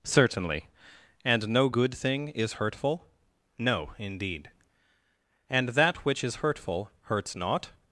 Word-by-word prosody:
Certainly. - - +3 0.6
And 115 -2 +3
no 130 +4 +5
good 125 +1 +2
thing 135 +4 -1
is 110 -5 -2
hurtful? 140 +9 -2 0.5
No, 120 0 0
indeed. 95 -6 -6 1.0
And 130 -1 +3
that 160 +8 +4
which 135 -1 +1
is 120 -2 -2
hurtful 150 +4 -2
hurts - - -3
not? - - -2
125 Hz, 120 wpm, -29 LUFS, 110-135 Hz, 1.0 s, no